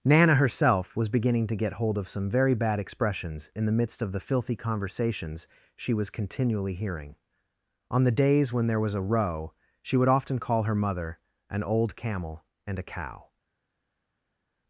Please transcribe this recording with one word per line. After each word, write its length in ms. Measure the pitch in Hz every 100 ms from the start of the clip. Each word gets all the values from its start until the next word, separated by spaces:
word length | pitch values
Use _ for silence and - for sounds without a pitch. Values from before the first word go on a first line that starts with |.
Nana 320 | 131 156 170
herself 600 | 139 131 - 143 98 92 -
was 120 | 107
beginning 360 | 120 120 120
to 100 | 110
get 180 | 107 107
hold 220 | 95 113
of 120 | 101 95
some 200 | 101 98
very 280 | 123 135
bad 240 | 117 113 104
expressions 720 | 98 - 110 95 87 78 -
in 100 | -
the 60 | 107
midst 300 | 110 117 -
of 120 | 104
the 60 | 95
filthy 360 | - 131 117
conversations 920 | 117 113 107 98 - 117 110 80 80 - _ _
she 180 | - -
was 160 | 110 101
continually 640 | - 101 - 127 107 98
hearing. 420 | 90 104 82 73 - _ _ _ _ _ _ _
On 120 | 123
the 80 | 127
days 400 | 113 139 143 135
when 140 | 120
there 140 | 117 110
was 160 | 110
a 60 | 101
row, 520 | 95 113 98 80 78 _ _ _
she 140 | - 127
would 100 | 127
often 320 | 135 - 131
call 240 | - 113
her 100 | 110
mother 460 | 104 101 90 82 82 _ _ _
an 120 | 104
old 320 | 82 110 113
camel 480 | - 120 98 82 78 _ _
and 140 | - 92
a 40 |
cow. 480 | - - 71 50 - _ _ _ _ _ _ _ _ _ _ _ _ _